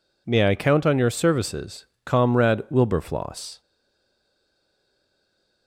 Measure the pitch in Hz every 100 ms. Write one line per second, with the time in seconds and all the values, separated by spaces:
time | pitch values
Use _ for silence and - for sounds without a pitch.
0 | _ _ - 117 101 98 139 147 151 139
1 | 120 - 170 147 98 76 - - _ _
2 | - 123 123 120 117 110 - 131 120 87
3 | - 65 50 - - - _ _ _ _
4 | _ _ _ _ _ _ _ _ _ _
5 | _ _ _ _ _ _